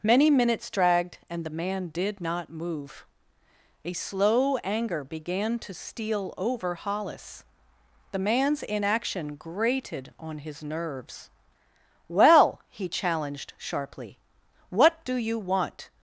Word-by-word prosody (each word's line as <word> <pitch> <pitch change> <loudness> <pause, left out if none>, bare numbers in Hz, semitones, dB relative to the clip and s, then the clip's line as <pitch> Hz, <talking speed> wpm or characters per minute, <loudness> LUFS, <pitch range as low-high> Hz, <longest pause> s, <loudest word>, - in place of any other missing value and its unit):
Many 255 +8 +7
minutes 235 -3 +3
dragged 175 -2 +2
and 170 -1 -5
the 160 0 -7
man 185 +2 -3
did 195 +6 -3
not 170 -1 -3
move. 160 -3 -7 0.8
A 175 - -4
slow 220 +10 +2
anger 210 - -2
began 180 - -3
to 190 - -10
steal 215 +1 -4
over 195 -3 -1
Hollis; 205 +4 -6 0.7
the 195 - -2
man's 260 +10 +2
inaction 205 -7 -1
grated 185 - -2
on 160 -2 -9
his 150 0 -10
nerves. 150 -4 -7 0.8
"Well!" 255 - +8
he 185 -4 -7
challenged 160 -5 -2
sharply. 135 -6 -6 0.5
"What 320 - +5
do 255 0 -1
you 230 -1 -1
want?" 190 -3 -2
190 Hz, 120 wpm, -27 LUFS, 165-225 Hz, 0.8 s, Well